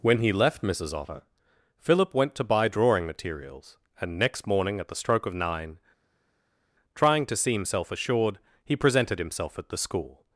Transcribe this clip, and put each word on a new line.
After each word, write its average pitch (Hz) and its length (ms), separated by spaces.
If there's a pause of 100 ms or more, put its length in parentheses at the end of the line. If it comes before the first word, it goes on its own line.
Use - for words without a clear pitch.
When 117 160
he 113 160
left 110 300
Missus 85 320
Otter 76 260 (560)
Philip 180 380
went 135 200
to - 80
buy 110 240
drawing 104 380
materials; 71 720 (220)
and 87 180
next 117 300
morning 98 320
at 87 80
the - 80
stroke - 320
of 92 80
nine, 82 420 (1160)
trying 151 340
to 110 100
seem 110 260
self 90 300
assured, 113 480 (240)
he 143 120
presented 120 440
himself 82 400
at - 100
the - 80
school. 67 460 (120)